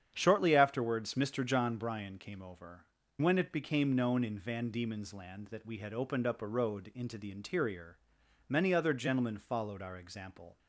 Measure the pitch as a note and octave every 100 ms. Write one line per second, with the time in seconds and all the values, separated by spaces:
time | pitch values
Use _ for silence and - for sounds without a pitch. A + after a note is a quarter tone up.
0 | _ - F3 G3 F3+ D3 C#3 - A#2 A2+
1 | G#2+ - C3 - B2 C3 A#2+ A2+ A2+ A2
2 | G2 F#2+ - G2 F#2 F2 E2+ F2 _ _
3 | _ - D#3+ F#3 F3 D#3 - D3 C#3 B2+
4 | B2 B2 A#2 G#2 F#2 A#2 A#2+ A2+ A#2 G#2+
5 | G2+ G2+ F2+ G2 G#2 A2 A2 A2 G2+ A2
6 | C3+ C3+ A#2+ A#2 G#2 A#2 A#2 G#2 F#2+ B2
7 | A#2+ A2 G2+ G2 - F3+ B2 F2+ E2+ -
8 | _ _ _ _ _ C#3 F#3+ F3 D#3+ C3+
9 | B2+ C3 A#2+ G#2 - A#2+ G#2+ G2 F#2+ F2+
10 | F2 G2+ F#2+ F#2+ E2+ -